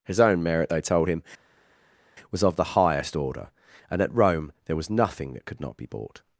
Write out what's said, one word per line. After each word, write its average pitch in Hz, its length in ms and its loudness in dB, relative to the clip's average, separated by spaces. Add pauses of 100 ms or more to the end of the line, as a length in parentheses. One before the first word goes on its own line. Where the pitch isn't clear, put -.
His 95 160 -2
own 104 220 6
merit, 82 280 0
they 80 120 0
told 85 280 2
him, 82 140 -4 (1080)
was 92 120 -2
of 90 120 4
the - 200 -2
highest 78 400 2
order, 65 360 -6 (380)
and 87 120 -2
at - 120 0
Rome 87 380 2 (140)
there 80 120 -4
was 82 120 -6
nothing 104 440 -2
that - 120 -16
could - 160 -14
not 62 160 -10
be 60 80 -14
bought. - 360 -14 (200)